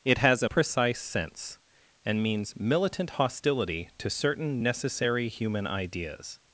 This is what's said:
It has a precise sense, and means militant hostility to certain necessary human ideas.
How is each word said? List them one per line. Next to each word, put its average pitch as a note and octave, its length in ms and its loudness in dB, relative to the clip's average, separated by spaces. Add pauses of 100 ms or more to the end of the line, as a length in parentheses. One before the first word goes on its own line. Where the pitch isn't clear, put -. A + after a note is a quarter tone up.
It B2+ 140 6
has B2+ 240 6
a A#2 80 2
precise A#2+ 560 2
sense, - 580 -6 (460)
and G#2+ 180 0
means G#2+ 360 -2
militant E3+ 520 0
hostility A#2+ 760 0 (100)
to - 120 -2
certain C#3+ 540 -2
necessary A#2+ 640 0
human G#2+ 400 -2
ideas. F2+ 720 -6 (140)